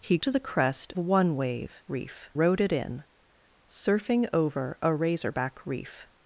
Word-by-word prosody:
He 180 -4 +3
to 270 - +1
the 275 - +3
crest 130 - 0
one 180 -2 +3
wave 125 -3 -4
reef - - -8
rode 175 +5 +4
it 200 -2 +3
in, 135 -3 -2 0.7
surfing 220 +4 +2
over 140 -5 0
a 165 0 +3
razorback 155 -5 -1
reef. - - -8
165 Hz, 145 wpm, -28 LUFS, 135-195 Hz, 0.7 s, rode